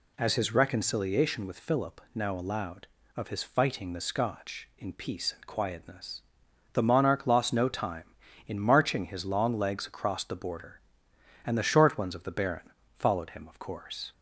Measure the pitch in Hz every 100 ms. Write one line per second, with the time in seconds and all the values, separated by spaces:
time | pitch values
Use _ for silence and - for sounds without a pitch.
0 | _ - 117 - 98 113 139 117 - 113
1 | 98 101 151 - 95 - - 151 82 -
2 | - 110 101 92 90 107 92 92 - _
3 | _ - 107 98 - - 135 - 90 87
4 | - - 117 - - - - _ 101 -
5 | - 92 - - - - 98 85 - 92
6 | - - _ _ _ _ _ - 113 127
7 | 139 139 127 120 - 117 127 - 98 82
8 | - _ - - - 104 104 143 151 123
9 | 87 92 95 98 117 113 101 98 - -
10 | 104 95 - 90 90 85 - - _ _
11 | _ _ _ - - 117 - 151 156 -
12 | 92 87 - 87 95 82 - _ _ _
13 | 120 95 82 - 80 - - 82 - -
14 | - _